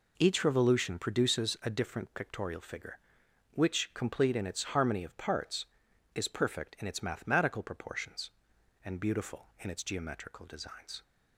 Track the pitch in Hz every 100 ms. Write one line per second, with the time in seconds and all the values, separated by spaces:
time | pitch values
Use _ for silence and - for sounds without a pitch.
0 | _ _ 180 185 160 131 123 123 - 85
1 | - 107 123 - 110 - 120 110 117 117
2 | - - 101 - 95 82 - 85 - -
3 | _ _ _ _ _ - 160 - - -
4 | 117 - 135 117 95 - - 143 131 101
5 | 85 - - 175 - - - _ _ _
6 | _ - - - 135 - 76 - 104 -
7 | 92 80 - 147 156 113 - - - -
8 | - - - _ _ _ _ _ 101 92
9 | 107 107 - - - _ 101 85 - 95
10 | 80 73 - - 82 78 - - - -
11 | _ _ _